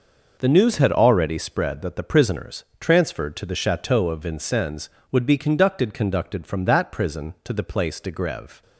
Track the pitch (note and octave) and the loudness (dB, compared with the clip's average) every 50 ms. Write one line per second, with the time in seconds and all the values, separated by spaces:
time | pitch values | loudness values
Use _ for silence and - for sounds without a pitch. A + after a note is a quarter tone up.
0 | _ _ _ _ _ _ _ _ - C3 C#3+ F3+ A3 A#3+ - - C#3 G2+ F2 - | _ _ _ _ _ _ _ _ 2 4 6 6 6 4 4 2 2 2 4 6
1 | A2 B2+ A2+ F#2 E2 D2+ D#2+ D#2 - - _ - E2+ C#2+ C#2+ C#2+ - F2+ - - | 6 6 6 4 2 0 -2 -4 -6 -6 _ -2 -2 -2 -4 -6 -8 -8 -8 -8
2 | F2 _ - D#3 C3 G2 E2+ C2 - - - - _ _ _ _ - - E3 F3+ | -8 _ 4 4 4 4 0 -6 -8 -14 -18 -20 _ _ _ _ 0 2 4 4
3 | E3 - - - D2+ D2 D2+ - - E2+ F2+ - - G#2+ F2+ E2+ - - B2+ A2+ | 2 0 -4 -6 -6 -6 -6 -10 -8 -6 -6 -2 -2 -2 -2 -2 -2 0 0 2
4 | F#2+ E2+ E2 D#2 D#2 E2+ D#2+ D2+ - - B2+ A#2 F#2 D2+ D2 D2+ - - _ _ | 2 0 -2 -4 -6 -6 -6 -6 -6 -4 -2 -2 -2 -4 -6 -10 -12 -16 _ _
5 | _ _ - B2+ B2 B2+ D3 C#3 - D3+ D#3 D3+ F#3+ G3 - - B2+ A2 - - | _ _ -2 -2 2 2 0 2 2 0 2 4 2 2 2 -2 -4 -4 -2 -2
6 | A2+ G2 F2+ F2+ E2 _ - F2+ D#2+ - - F#2+ F#2 G#2 C3 E3+ F#3 - - - | -2 0 0 -2 -4 _ -8 -10 -8 -6 -6 -2 2 2 2 2 2 -2 -4 -4
7 | G2+ D#2+ C#2+ D#2+ D2 D#2+ - _ _ - A2+ G2+ F2+ - - G#2 F2+ D#2+ - - | -4 -4 -4 -6 -10 -10 -12 _ _ -6 -6 -6 -6 -4 -2 -2 -2 -2 -4 -6
8 | - F#2+ D#2+ - F#2 D#2+ B1+ G#1 A1 B1 - - _ _ _ | -10 -10 -6 -4 -6 -6 -6 -8 -12 -16 -20 -20 _ _ _